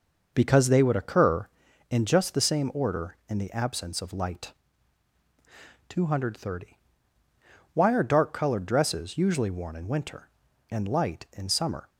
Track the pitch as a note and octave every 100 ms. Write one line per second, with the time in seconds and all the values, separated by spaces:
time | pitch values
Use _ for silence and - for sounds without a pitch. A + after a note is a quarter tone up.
0 | _ _ _ - A#2 C#3 B2+ C3 C3 G2+
1 | - A3 G2 E2+ F#2+ _ _ _ _ A#2+
2 | A2 F#3 F#3 C#3 - D3+ C3+ C#3+ B2+ E2+
3 | E2+ - - G#2+ G2 A2+ B2 - F2 F2
4 | F2+ F#2+ F2+ F2 - _ _ _ _ _
5 | _ _ _ _ _ - - _ _ -
6 | F3 D3 B2 G#2 G#2 F2+ - _ _ _
7 | _ _ _ _ _ - _ D3+ G3 A#3+
8 | B2 D3 D3+ - D3 G#2+ F#2 B2 D#3 E2
9 | E2 - F#3+ D#3 G#2+ F2+ E2+ E2 F2+ D3+
10 | - - _ _ _ _ _ A2 G2 D3
11 | B2 D#2+ - - F#2+ - E3 D2 -